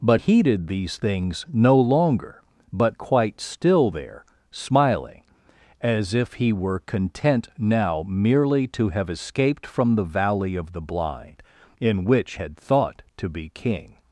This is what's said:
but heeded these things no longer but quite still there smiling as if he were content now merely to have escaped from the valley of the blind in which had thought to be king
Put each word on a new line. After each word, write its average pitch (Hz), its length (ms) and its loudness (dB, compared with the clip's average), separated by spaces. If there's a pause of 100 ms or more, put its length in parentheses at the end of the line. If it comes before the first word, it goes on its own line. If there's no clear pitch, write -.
but 113 180 4
heeded 123 520 2
these 95 300 -4
things 92 560 -4
no 127 240 6
longer 131 640 0 (300)
but 110 260 0
quite 113 500 -2
still 165 500 2
there 78 360 -10 (260)
smiling 107 720 0 (580)
as 107 320 -2
if 120 220 0
he 117 180 0
were 95 280 -2
content 113 760 -2
now 104 500 0
merely 131 600 2
to 110 240 -2
have 92 180 -2
escaped 135 560 -2
from 120 300 0
the 104 100 0
valley 95 500 -2
of 85 180 -8
the 87 80 -10
blind 78 600 -8 (360)
in 101 260 0
which 117 300 0
had 76 240 -10
thought 135 440 -2 (140)
to 95 140 -6
be 78 200 -10
king 95 460 -6 (160)